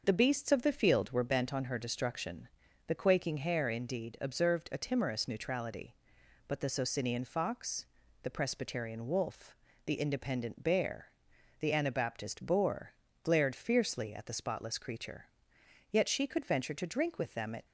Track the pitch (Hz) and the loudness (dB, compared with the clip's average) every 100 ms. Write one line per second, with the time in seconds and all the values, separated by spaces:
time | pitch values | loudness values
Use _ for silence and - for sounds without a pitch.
0 | - 185 247 285 - 269 294 - 185 120 | 2 6 6 4 4 4 4 4 6 6
1 | 95 123 123 131 123 135 123 120 117 - | 4 -2 2 0 2 -2 -2 -4 -4 -2
2 | 123 - - 87 - _ _ _ - 247 | -4 -2 -8 -8 -14 _ _ _ -6 2
3 | - 185 - 151 156 170 131 113 123 123 | 4 4 2 -2 0 0 0 0 -2 -6
4 | 113 - 135 - 170 170 - 131 - 254 | -6 -6 -6 2 2 2 -2 -8 -2 0
5 | 160 110 - 110 - 127 117 104 - _ | 0 -2 -4 -6 -4 -4 -4 -8 -12 _
6 | _ - - - - 143 139 - 127 - | _ -20 -20 -20 -8 -4 -2 0 -2 0
7 | 123 120 127 165 175 240 - - - _ | 0 0 -2 -2 -2 -4 -6 -8 -10 _
8 | _ _ 127 - 135 - 131 123 113 113 | _ _ -8 -2 -4 -2 -6 -4 -6 -6
9 | 117 185 170 - - - _ _ - - | -2 0 0 -4 -20 -20 _ _ -4 0
10 | 147 139 139 127 113 - - 185 156 - | 0 0 -2 -2 -2 -2 2 2 2 -4
11 | - _ _ - - _ 156 151 143 127 | -14 _ _ -20 -20 _ 0 2 2 0
12 | 117 - 104 - 95 185 180 - - _ | -2 -4 -10 -8 0 2 2 0 -10 _
13 | _ _ - 160 139 127 - 240 220 - | _ _ 2 4 4 0 2 2 2 -2
14 | 107 104 - 113 - 110 113 - - 113 | -6 -6 -8 -6 -4 -4 -4 -6 -6 -8
15 | - - - _ _ _ - - _ 214 | -8 -12 -16 _ _ _ -20 -20 _ 0
16 | 208 - 277 330 - 139 - 147 175 247 | 2 0 0 -2 0 -2 0 -6 -4 -2
17 | 339 - 156 - 110 113 _ | -2 -2 -4 -4 -6 -8 _